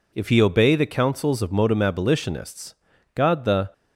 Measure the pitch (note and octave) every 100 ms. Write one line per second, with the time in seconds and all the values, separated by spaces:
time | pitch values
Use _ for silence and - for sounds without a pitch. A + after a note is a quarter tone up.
0 | _ - G#2 A#2 G#2 F2 A#2+ D#3 D3 -
1 | C3 C3+ D3 B2+ F#2 G2 A2 G#2+ G2+ F2+
2 | F#2+ D3+ - D2+ - - - _ _ _
3 | _ - D3 E3 A#2 G2 G2 _ _